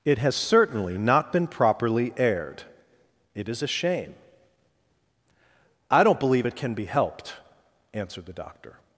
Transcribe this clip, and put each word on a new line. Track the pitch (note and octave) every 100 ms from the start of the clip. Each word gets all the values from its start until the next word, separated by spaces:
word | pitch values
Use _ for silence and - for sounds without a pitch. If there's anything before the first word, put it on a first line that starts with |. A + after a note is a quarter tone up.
"It | - C3
has | C#3
certainly | - - A3+ G3 A#2 F#2 F#2
not | A2 C#3+ -
been | F3 E3+
properly | - A#2 G#2+ A#2 A2+ A#2+ B2
aired. | B2 F#2 D2 - - - _ _ _ _ _
It | G#2 G#2
is | A#2
a | D3
shame!" | - F3 E3+ E2 - - _ _ _ _ _ _ _ _ _ _ _ _ _ _ _ _
"I | C#3
don't | G#3 F3
believe | C3+ B2+
it | A#2+
can | - C3
be | G#2+
helped," | G#2 C#3 F#2 - - - _ _ _ _ _
answered | G#2+ F#2 -
the | F2+
doctor. | E2+ - - A1 - _